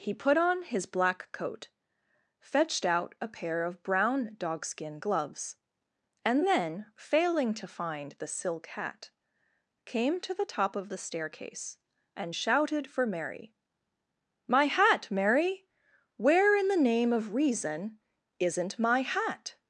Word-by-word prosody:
He 205 -1 -4
put 280 +1 +3
on 360 +2 +3
his 205 - -4
black 185 -1 0
coat, - - -8 0.7
fetched 310 -5 +1
out 175 0 +1
a 240 - -4
pair 170 -6 -4
of 175 +1 -6
brown 215 +4 +1
dogskin 160 -2 -6
gloves, 200 +4 -3 0.7
and 275 +10 +3
then, 200 - +1
failing 300 -7 +1
to 195 -4 -9
find 155 -5 -7
the - - -8
silk 165 +1 -5
hat, - - -8 0.7
came 270 +10 -1
to 375 - -5
the 405 +2 -2
top 200 - -1
of 195 -1 -6
the 190 - -7
staircase 160 -4 -8 0.4
and 170 - -7
shouted 290 - +1
for 255 -3 -1
Mary. 215 +5 -7 0.9
"My 270 +3 +5
hat, 390 +9 +5
Mary. 290 - +2 0.5
Where 365 - +6
in 395 -1 +2
the 400 - +2
name 240 -5 +4
of 220 -3 -1
reason 220 - -1 0.4
isn't 180 +4 -2
my 235 +2 +4
hat?" 375 - -3
225 Hz, 135 wpm, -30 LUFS, 180-295 Hz, 0.9 s, Where